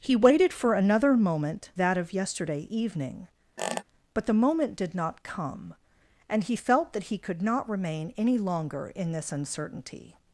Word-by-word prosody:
He 265 - +4
waited 275 - +8
for 235 -2 +2
another 215 +7 +5
moment 170 -4 0
that 185 0 +3
of 175 0 -3
yesterday 175 -6 -3
evening, 200 - -5 0.8
but 220 - -3
the 230 - +3
moment 280 +4 +3
did 185 -5 -4
not 165 -3 -4
come, 85 - -8 0.6
and 215 0 +1
he 240 - -1
felt 255 +9 +2
that 210 -4 -5
he 215 - -4
could 185 -2 -7
not 230 +6 0
remain 165 -7 -4
any 240 +4 +2
longer 165 - -4
in 175 -4 -4
this 155 -1 -5
uncertainty. 145 +1 -8
195 Hz, 160 wpm, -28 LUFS, 165-230 Hz, 0.8 s, waited